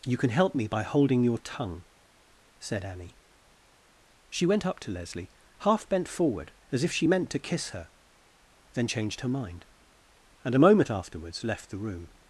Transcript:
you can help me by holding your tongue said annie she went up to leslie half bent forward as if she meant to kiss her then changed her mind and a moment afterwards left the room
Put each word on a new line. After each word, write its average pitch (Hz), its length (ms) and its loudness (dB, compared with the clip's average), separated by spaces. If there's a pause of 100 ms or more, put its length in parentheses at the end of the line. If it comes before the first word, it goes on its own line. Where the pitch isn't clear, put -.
you 123 120 0
can 127 140 2
help 185 240 2
me 113 120 -2
by 107 140 -2
holding 131 420 4
your 120 140 2
tongue 90 460 -8 (760)
said 101 240 -6
annie 90 340 -14 (1120)
she - 160 0
went 202 180 2
up - 140 -4
to - 120 -10
leslie 87 380 -10 (300)
half 208 280 2
bent 185 200 0
forward 113 460 -2 (180)
as 131 120 0
if 170 80 0
she - 140 0
meant 175 280 2
to - 80 -2
kiss - 320 -6
her 87 180 -12 (840)
then 117 140 -2
changed 107 360 -4
her 127 80 -4
mind 104 360 -6 (760)
and 123 100 0
a 135 60 6
moment 180 320 8
afterwards 85 540 -6
left 110 260 -6
the 101 80 -10
room 92 320 -8 (200)